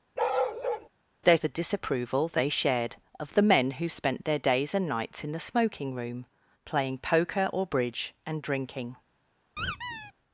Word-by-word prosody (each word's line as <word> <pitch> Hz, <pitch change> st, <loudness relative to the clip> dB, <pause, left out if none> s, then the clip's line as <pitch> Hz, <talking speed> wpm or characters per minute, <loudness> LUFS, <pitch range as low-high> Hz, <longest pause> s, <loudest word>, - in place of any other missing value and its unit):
Their 170 Hz, -2 st, +9 dB
the 155 Hz, -, -1 dB
disapproval 155 Hz, -, -1 dB
they 135 Hz, -3 st, +1 dB
shared 125 Hz, -5 st, +1 dB, 0.2 s
of 150 Hz, -2 st, -9 dB
the 205 Hz, -, +6 dB
men 135 Hz, -11 st, +6 dB
who 170 Hz, +5 st, -4 dB
spent 135 Hz, -4 st, 0 dB
their 155 Hz, -1 st, +1 dB
days 135 Hz, +4 st, +2 dB
and 190 Hz, -3 st, +1 dB
nights 115 Hz, -5 st, -3 dB
in 150 Hz, -, -5 dB
the 165 Hz, -, -5 dB
smoking 200 Hz, -, +1 dB
room 120 Hz, 0 st, -7 dB, 0.4 s
playing 135 Hz, -3 st, -1 dB
poker 175 Hz, +5 st, +2 dB
or 190 Hz, +1 st, -1 dB
bridge 125 Hz, -7 st, -2 dB
and 155 Hz, -1 st, -5 dB
drinking. 130 Hz, -3 st, -4 dB
145 Hz, 140 wpm, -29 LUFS, 130-165 Hz, 0.4 s, Their